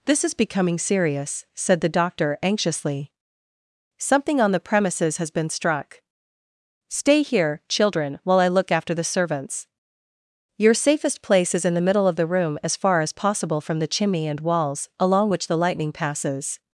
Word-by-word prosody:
"This 285 +2 +3
is 340 -2 0
becoming 190 - 0
serious," 155 -7 -1
said 185 -4 +1
the 175 - +1
Doctor 170 -3 -1
anxiously. 160 -7 -2 0.9
"Something 275 0 +2
on 210 -2 +4
the 180 - +1
premises 175 -5 0
has 170 -3 -4
been 160 0 -3
struck. 485 - -3 0.9
Stay 290 +1 +4
here, 170 - 0
children, 160 -10 0
while 185 0 +4
I 180 - +5
look 185 +1 +1
after 165 0 0
the 170 - -3
servants. 165 -5 -3 0.9
Your 220 +1 +6
safest 290 +4 +1
place 190 -3 +3
is 180 - -1
in 175 -1 +1
the 175 - +1
middle 190 +2 +3
of 180 - +2
the 170 -1 0
room, 170 -4 -1
as 165 - 0
far 185 -5 +2
as 155 0 -3
possible 195 -6 -2
from 160 +1 -4
the 160 - -1
chimney 175 -1 0
and 150 -1 -5
walls, 160 -3 -2
along 190 +3 +3
which 175 -1 -2
the 170 -3 0
lightning 165 -3 -1
passes." 145 -2 -4
175 Hz, 170 wpm, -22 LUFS, 155-200 Hz, 0.9 s, Your